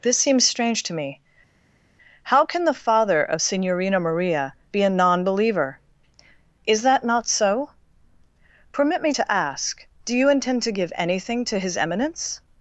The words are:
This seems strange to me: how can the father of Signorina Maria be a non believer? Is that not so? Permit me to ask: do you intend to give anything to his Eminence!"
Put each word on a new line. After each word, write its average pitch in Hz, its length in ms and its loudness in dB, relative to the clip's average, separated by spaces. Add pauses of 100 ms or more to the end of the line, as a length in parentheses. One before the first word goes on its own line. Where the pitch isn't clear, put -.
This 247 140 2
seems 262 280 2
strange 233 440 0
to 175 60 -6
me: 143 260 -8 (1000)
how 285 240 4
can 349 180 -4
the 302 160 0
father 214 420 2
of - 200 -2
Signorina 190 580 0
Maria 165 560 -2 (160)
be 202 140 0
a 196 60 4
non 180 340 2
believer? 190 560 -2 (840)
Is 220 180 2
that 262 200 4
not 233 240 0
so? 220 440 0 (1000)
Permit 294 320 0
me 302 100 2
to 254 200 -2
ask: 151 540 -4 (180)
do 233 100 -4
you 254 140 4
intend 254 360 2
to 214 140 -4
give 175 160 -2
anything 190 520 -4
to 202 140 -2
his 185 180 -6
Eminence!" 202 640 -4 (180)